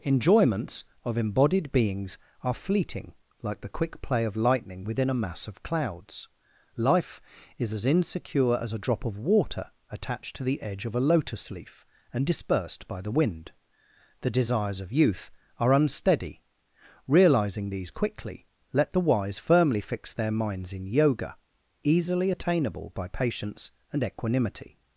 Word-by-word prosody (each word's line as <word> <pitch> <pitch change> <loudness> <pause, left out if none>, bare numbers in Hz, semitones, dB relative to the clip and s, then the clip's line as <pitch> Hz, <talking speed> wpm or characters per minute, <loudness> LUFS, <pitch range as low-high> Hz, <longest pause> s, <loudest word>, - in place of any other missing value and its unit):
Enjoyments 135 - +4 0.2
of 120 - -2
embodied 135 - +2
beings 100 -7 0 0.3
are 125 -1 -1
fleeting 195 +3 -2 0.3
like - - -5
the - - -11
quick 165 0 -4
play 120 -4 0
of 110 -2 -4
lightning 110 -5 0
within 130 +5 0
a 130 -2 0
mass 95 0 -3
of 95 -3 -14
clouds; 115 - -5 0.5
life - - +2 0.4
is 110 -3 0
as 110 +1 -2
insecure 140 -5 +2
as 115 -2 -3
a 110 - -4
drop 120 +5 -2
of 105 -3 -4
water 190 - +1 0.2
attached - - -5
to 130 - -7
the 135 +2 -1
edge 100 -1 -6
of 115 0 -5
a 125 - +1
lotus 160 +3 +2
leaf - - -13 0.3
and 125 +3 0
dispersed 170 +1 0
by 90 - -7
the 105 +2 -6
wind; 110 - 0 0.7
the - - -1
desires 110 -5 +1
of 95 +3 -10
youth 140 - +2 0.3
are 125 +3 +4
unsteady; 140 0 +2 0.6
realizing 120 - +5
these 95 -2 -6
quickly, - - -6 0.2
let 145 +3 +1
the 180 -2 +1
wise 100 -6 +2
firmly 165 -10 +4
fix - - -4
their 110 -2 -2
minds 100 -4 -2
in 95 -1 -8
yoga, 140 +3 +2 0.5
easily 180 +4 +3
attainable 175 -5 -2
by 90 -4 -6
patience 110 -2 -2 0.2
and - - -1
equanimity. 115 -2 -2
120 Hz, 150 wpm, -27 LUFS, 105-150 Hz, 0.7 s, realizing